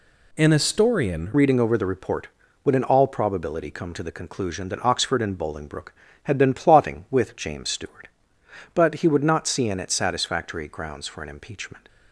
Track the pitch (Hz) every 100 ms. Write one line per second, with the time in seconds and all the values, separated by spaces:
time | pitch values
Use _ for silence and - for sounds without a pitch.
0 | _ _ _ - 156 151 - - 220 220
1 | 107 82 87 143 139 127 113 117 95 95
2 | - 82 - _ _ _ - 131 - 135
3 | 135 - 104 95 82 80 76 - 90 85
4 | 82 - 87 - 92 82 92 101 120 123
5 | - 127 107 92 78 76 73 - - _
6 | _ _ - 135 135 127 - 156 - 71
7 | 87 131 113 - - 71 64 - - -
8 | - _ _ _ _ - - - 165 156
9 | 170 143 151 156 - - 117 92 - -
10 | 95 85 - 85 - 85 76 - 78 71
11 | - - 76 73 - 104 - - - _
12 | _